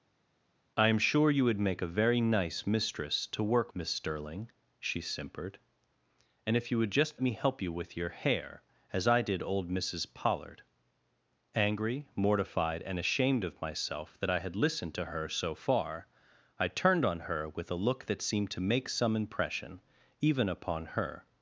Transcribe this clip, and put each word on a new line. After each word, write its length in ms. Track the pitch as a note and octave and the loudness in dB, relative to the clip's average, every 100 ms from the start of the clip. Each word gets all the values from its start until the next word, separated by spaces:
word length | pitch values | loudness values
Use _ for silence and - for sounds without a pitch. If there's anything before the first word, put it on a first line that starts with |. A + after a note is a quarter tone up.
| _ _ _ _ _ _ _ - | _ _ _ _ _ _ _ 2
I 120 | A2 | 4
am 100 | A2 | 4
sure 320 | - D3+ D3+ | 4 4 4
you 140 | C#3+ | 4
would 160 | B2 G2+ | 2 2
make 220 | G2+ F2+ | 0 0
a 180 | E2+ F2 | -2 2
very 200 | A2+ A#2+ | 2 4
nice 460 | A2+ A2 E2+ - - | 4 2 0 -2 0
mistress 640 | G#2+ - - D2 - - | 0 0 -4 -4 -4 -4
to 160 | - | -4
work 260 | G#2+ A#2+ A#2 | 0 0 0
Miss 160 | F#2 D#2+ | -6 -6
Sterling," 600 | - D#2+ D#2 D2+ E2+ A#2 _ _ _ | -4 -4 -4 -6 -8 -10 _ _ _
she 220 | - E2+ | -6 -6
simpered; 580 | - - - - F2 - _ _ _ _ _ _ _ _ | -6 -8 -8 -8 -10 -10 _ _ _ _ _ _ _ _
"and 120 | - A#2 | 0 0
if 120 | A#2 | 2
you 80 | A#2 | 0
would 120 | A2 | 2
just 300 | B2 D3+ - | 2 0 0
me 120 | C3 | -2
help 280 | G#2+ C#3 - | 2 0 0
you 140 | F2+ | -4
with 200 | E2+ E2 | -4 -6
your 140 | - E2+ | -4 -4
hair 540 | - D3 G2+ C#2+ D2+ _ _ _ | -2 0 0 -4 -16 _ _ _
as 160 | F#2+ G2 | 0 2
I 140 | A#2+ | 2
did 220 | A2 F#2 | 2 -2
old 280 | D#2+ G2 F2 | 0 -2 0
Missus 360 | F#2 - E2+ - | -2 -2 -6 -8
Pollard" 560 | - A#2 E2 D#2 D#2 _ _ _ _ _ _ _ _ _ | -2 -2 0 -6 -18 _ _ _ _ _ _ _ _ _
Angry, 540 | A2+ G#2 G#2+ A2 C3+ C#3+ - | 0 2 2 -2 -2 -6 2
mortified, 680 | G2+ G#2 F#2 - D#2+ E2 | 4 4 2 0 0 -2
and 140 | - F2+ | -4 -2
ashamed 460 | - - C3 C3 | -2 2 2 2
of 160 | F#2 - | -2 -4
myself 580 | D#2+ D2+ - D2+ D#2+ - | -6 -6 -6 -6 -8 -4
that 100 | F#2 | 0
I 80 | F2+ | 0
had 180 | F2+ F#2 | -2 0
listened 380 | D#3 - E2+ | 0 0 -6
to 100 | E2 | -4
her 240 | E2+ D#2+ D#2 | -4 -4 -4
so 260 | - E2+ | -2 -4
far, 540 | D#2 - B2 D#2 D#2+ - _ _ _ _ _ | -2 0 2 0 -8 -12 _ _ _ _ _
I 100 | F#2 | -2
turned 360 | - F#3 F3+ | 4 4 6
on 240 | A#2 F2 - | 4 0 -4
her 220 | D#2+ D#2 | -4 -2
with 200 | E2+ E2 | -6 -4
a 120 | F2 | 0
look 240 | A2 B2+ - | 0 0 -2
that 160 | G2+ | -4
seemed 280 | - G#2+ G2+ | 0 0 -2
to 100 | - | -2
make 260 | F#2 B2 - | 0 0 0
some 260 | - A#2 | 0 2
impression 680 | A2 G#2 - D#2 - - F2+ _ _ _ _ | 2 -2 -2 -2 -2 -10 -16 _ _ _ _
even 260 | D3+ C3+ G2+ | 0 2 0
upon 380 | F2 - D#2+ E2 - | 0 -2 -4 -2 -4
her. 300 | D2+ D2+ _ _ | -4 -8 _ _